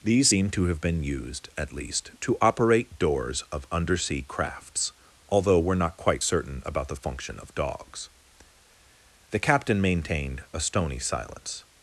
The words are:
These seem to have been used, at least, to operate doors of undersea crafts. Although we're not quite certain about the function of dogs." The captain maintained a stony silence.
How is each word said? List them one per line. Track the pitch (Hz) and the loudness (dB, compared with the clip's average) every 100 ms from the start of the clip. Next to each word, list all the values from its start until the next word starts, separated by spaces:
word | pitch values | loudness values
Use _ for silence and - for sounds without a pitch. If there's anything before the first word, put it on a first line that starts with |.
These | 107 120 139 | 4 4 6
seem | 98 98 | 4 2
to | - 90 | 2 0
have | 80 | 2
been | 87 82 | 0 0
used, | 71 69 60 65 - - | -2 -4 -6 -12 -12 -8
at | 73 | -8
least, | 69 73 - - - | -8 -6 -8 -8 -8
to | - 113 | -2 4
operate | 110 - 117 113 - - | 4 4 4 4 2 0
doors | 82 69 62 71 - | 0 2 -2 -6 -6
of | 73 - | -8 -2
undersea | 85 85 90 - 73 | -2 2 0 0 -4
crafts. | 69 - - - - - - - - _ - | -4 -4 -4 -6 -8 -6 -6 -8 -20 _ 2
Although | 101 95 90 | 2 6 6
we're | 85 | 6
not | 92 82 - | 2 0 0
quite | - 76 | 0 0
certain | - 85 65 67 71 | 0 0 -2 -8 -6
about | 71 65 | -6 -4
the | 71 | -6
function | - 67 - 53 | -6 -8 -10 -12
of | - | -10
dogs." | - 69 - - - - _ _ _ - _ _ _ _ _ _ _ _ | -4 -4 -6 -14 -16 -16 _ _ _ -20 _ _ _ _ _ _ _ _
The | 107 | 0
captain | - 139 - 104 | 2 2 2 2
maintained | 95 87 80 76 69 65 - | 4 2 0 -2 -2 -8 -8
a | 78 | -6
stony | - 104 80 64 | -2 0 -2 -4
silence. | - 62 52 - - - - _ | -4 -6 -6 -14 -14 -14 -16 _